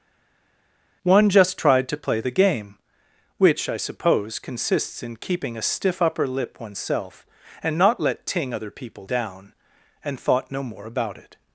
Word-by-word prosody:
One 200 +3 +6
just 185 -1 +6
tried 130 -4 +4
to 150 - -2
play 110 -6 -2
the 130 - -2
game, 120 - +2 0.6
which - - +4
I - - -3
suppose 110 +2 0
consists 125 -1 -2
in 120 -1 -8
keeping 125 - -4
a 110 - -7
stiff 185 -2 0
upper 160 -4 +2
lip 130 -2 -5
oneself 105 -3 -5 0.4
and 160 0 -1
not 200 +6 +5
let - - -1
ting 145 -9 -2
other 105 -3 -6
people 115 -6 -13
down, 100 -3 -5 0.5
and 140 -3 -5
thought 130 +2 0
no 135 0 -4
more 110 -4 -10
about 115 - -4
it. - - -22
130 Hz, 160 wpm, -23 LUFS, 115-175 Hz, 0.6 s, One